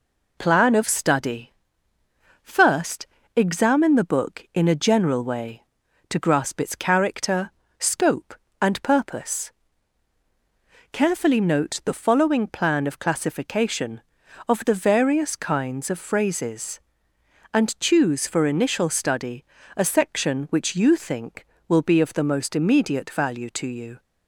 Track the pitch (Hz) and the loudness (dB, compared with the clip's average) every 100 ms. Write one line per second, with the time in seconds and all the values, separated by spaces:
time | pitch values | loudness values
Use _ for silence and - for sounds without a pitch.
0 | _ _ _ _ 170 165 247 220 220 - | _ _ _ _ 2 4 6 4 2 -2
1 | - 139 131 120 - _ _ _ _ _ | 0 0 -2 -8 -12 _ _ _ _ _
2 | _ _ _ _ - - 339 147 170 - | _ _ _ _ -6 4 4 4 -4 -10
3 | - _ _ - 190 165 226 277 320 269 | -14 _ _ 0 0 2 2 4 4 4
4 | 185 139 117 - - 175 170 156 - 220 | 4 0 -2 -10 -6 0 2 2 2 2
5 | 170 127 123 120 117 113 _ _ _ _ | 2 0 -2 -6 -8 -14 _ _ _ _
6 | _ 175 170 143 131 - - - - 185 | _ -2 2 0 0 -6 -8 -6 0 2
7 | 196 - - 185 190 _ _ _ - - | 0 -4 -4 -4 -4 _ _ _ -6 0
8 | 349 - _ - _ _ 196 196 - 277 | 0 0 _ -20 _ _ 0 0 0 0
9 | - 117 - - - _ _ _ _ _ | 0 -12 -8 -10 -10 _ _ _ _ _
10 | _ _ _ _ _ _ _ _ _ - | _ _ _ _ _ _ _ _ _ 0
11 | 311 359 330 240 185 147 151 - - - | 0 2 2 2 2 2 0 -6 -6 -4
12 | - 247 311 277 208 - 170 147 143 - | 2 2 4 0 -2 -2 0 0 -2 -2
13 | 175 151 160 - 139 208 226 - 120 113 | -4 -2 -4 -6 -6 -4 -2 -4 -8 -8
14 | _ _ _ - - 226 - 196 208 214 | _ _ _ -14 -2 -2 0 0 2 2
15 | 262 302 302 - - 147 131 131 - 180 | 2 0 -2 -8 -2 -2 -2 -6 -6 -8
16 | - 208 208 170 120 110 - - _ _ | -4 -2 -2 -2 -8 -8 -14 -14 _ _
17 | _ _ _ _ _ 220 220 - - 339 | _ _ _ _ _ 0 0 -2 2 4
18 | 220 139 - 170 151 151 254 - 165 - | 4 0 -2 0 2 2 -2 0 -2 -2
19 | - 127 123 120 _ _ - - 185 - | -2 -2 -4 -10 _ _ -14 -4 0 0
20 | - - 160 135 147 160 - 180 240 330 | -2 -4 -4 -4 -2 -2 -2 2 4 2
21 | - 123 226 - _ _ _ 165 156 165 | 0 -8 -8 -16 _ _ _ 0 4 2
22 | 156 - 147 139 - 156 175 285 - 135 | 2 0 0 -2 -2 -2 2 2 2 -4
23 | - - 139 120 120 - 131 120 117 120 | -4 -4 -4 -4 -10 -8 -8 -10 -12 -16
24 | _ _ | _ _